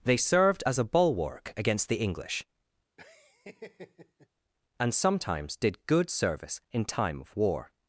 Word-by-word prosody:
They 125 Hz, 0 st, +4 dB
served 185 Hz, +9 st, +4 dB
as 130 Hz, +1 st, +1 dB
a 125 Hz, -, +2 dB
bulwark 165 Hz, +4 st, +1 dB
against 110 Hz, -1 st, 0 dB
the 115 Hz, -, +1 dB
English, 100 Hz, -6 st, -4 dB, 2.3 s
and 120 Hz, -2 st, 0 dB
sometimes 95 Hz, -, 0 dB
did -, -, -2 dB
good 170 Hz, +3 st, +4 dB
service -, -, -2 dB
in 115 Hz, -2 st, -2 dB
time 100 Hz, -, -3 dB
of 65 Hz, -, -21 dB
war. -, -, -1 dB
120 Hz, 130 wpm, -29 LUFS, 105-165 Hz, 2.3 s, They